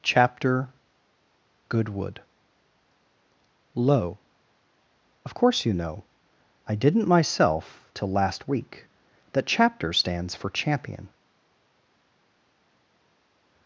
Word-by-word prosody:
Chapter 125 +1 +3 1.0
Goodwood 105 -4 -3 1.5
Lo. 120 -7 +2 1.1
Of - - -13
course 245 - +3
you 110 - +2
know 85 -3 -6 0.6
(I 105 - -3
didn't 145 - +3
myself 155 - +2
till 100 -2 -4
last 95 -1 -1
week) - - -5 0.5
that 135 - -1
"Chapter" 235 0 +2
stands 90 0 0
for 100 - -7
"Champion." 145 +1 -3
120 Hz, 80 wpm, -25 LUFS, 95-145 Hz, 1.5 s, Chapter